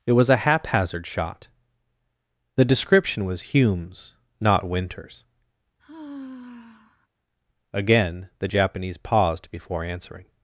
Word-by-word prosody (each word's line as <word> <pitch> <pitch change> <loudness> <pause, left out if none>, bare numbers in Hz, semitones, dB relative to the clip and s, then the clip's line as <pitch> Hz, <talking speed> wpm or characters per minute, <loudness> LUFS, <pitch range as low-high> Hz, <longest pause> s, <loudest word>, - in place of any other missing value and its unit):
It 120 - +4
was 125 +2 +5
a 130 - +7
haphazard 95 - 0
shot. - - -7 1.1
The 130 - +6
description 135 - +3
was 90 -2 -8
Hume's, 95 -10 0 0.2
not 100 -3 +2
Winter's. 90 +6 -8 2.5
Again 100 -3 +1
the 95 - -3
Japanese 95 -2 -1
paused 85 -7 0
before 85 0 -8
answering. 90 +1 -11
95 Hz, 100 wpm, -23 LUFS, 90-115 Hz, 2.5 s, a